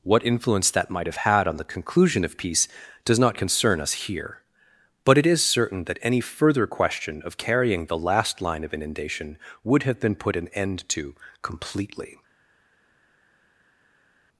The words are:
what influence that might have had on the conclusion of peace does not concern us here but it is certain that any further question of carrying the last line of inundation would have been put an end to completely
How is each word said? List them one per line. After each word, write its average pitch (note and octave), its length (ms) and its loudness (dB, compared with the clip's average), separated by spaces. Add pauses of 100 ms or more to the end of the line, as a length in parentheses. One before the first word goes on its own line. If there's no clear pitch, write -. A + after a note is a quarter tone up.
what G#2+ 220 4
influence A#2 460 2
that F2+ 180 0
might F2 160 -6
have E2 120 -6
had G#2 300 4
on D#2+ 100 -2
the D#2 60 -8
conclusion A2+ 640 2
of D#2 120 -10
peace E2 300 -2 (380)
does A2+ 140 4
not A#2+ 180 4
concern F#2+ 420 2
us C#2+ 140 -4
here - 460 -8 (680)
but C3+ 120 8
it D3 100 4
is E3+ 160 2
certain G2 400 -2
that E2+ 180 -8
any B2 180 0
further C#3+ 460 2
question D#2+ 580 -4
of F2 140 -12
carrying A2+ 480 0
the E2 120 -4
last F2+ 440 0
line E2 220 -4
of D2+ 100 -8
inundation D#2 640 -8 (260)
would C#3 200 4
have C3 160 -2
been G#2+ 160 2
put G2+ 200 -4
an F2 140 -4
end G2 400 -6
to C#2+ 240 -6 (300)
completely - 760 -8 (2250)